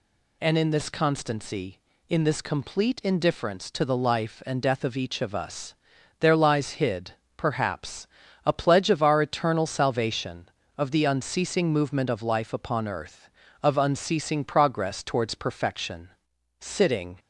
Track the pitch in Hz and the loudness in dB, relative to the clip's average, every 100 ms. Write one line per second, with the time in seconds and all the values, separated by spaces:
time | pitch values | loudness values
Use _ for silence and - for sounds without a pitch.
0 | _ _ _ _ 160 160 160 151 - - | _ _ _ _ 0 2 2 0 -2 -2
1 | 151 139 - 110 - 104 95 - _ _ | 0 0 -4 -6 -6 -6 -8 -12 _ _
2 | _ 170 156 151 - 147 - - 226 254 | _ 2 2 0 -2 -4 -2 -2 -2 0
3 | 196 185 170 - 110 95 - - 135 123 | -2 2 2 0 -8 -8 -12 -4 0 2
4 | 127 117 110 - - 131 131 131 139 127 | 2 2 -2 -8 -6 -2 0 0 -2 -4
5 | 127 - 113 98 82 - - _ _ _ | -6 -4 -4 -4 -6 -10 -14 _ _ _
6 | _ _ 160 160 151 147 135 - 139 90 | _ _ 4 6 6 4 0 -2 -2 -2
7 | 90 - _ - 156 131 110 85 - - | -8 -20 _ -4 -2 0 -2 -2 -12 -14
8 | - _ - - 143 - - 180 196 160 | -18 _ -20 -4 -2 2 6 6 6 2
9 | 151 151 151 - 170 165 160 - 139 120 | 4 4 0 -2 0 0 0 0 0 2
10 | 113 - 95 87 87 _ _ - 139 151 | -2 -2 -8 -12 -18 _ _ -6 -2 2
11 | 147 135 - 185 180 185 175 151 147 139 | 2 0 -2 -4 -2 0 2 2 0 0
12 | 127 110 113 113 113 127 - 117 107 90 | -2 -2 0 -2 -2 -8 -4 -4 -2 -6
13 | 76 - - _ - _ 151 143 143 139 | -10 -18 -20 _ -20 _ 2 4 2 0
14 | - 160 - 151 131 156 143 110 95 - | -2 -4 -2 -4 2 4 4 2 -4 -4
15 | - 127 113 - 131 - 113 - - 85 | -2 -2 -2 -4 -6 -2 -4 -4 -10 -10
16 | 87 _ _ _ _ _ - - 180 110 | -14 _ _ _ _ _ -12 0 2 2
17 | 87 92 | -4 -14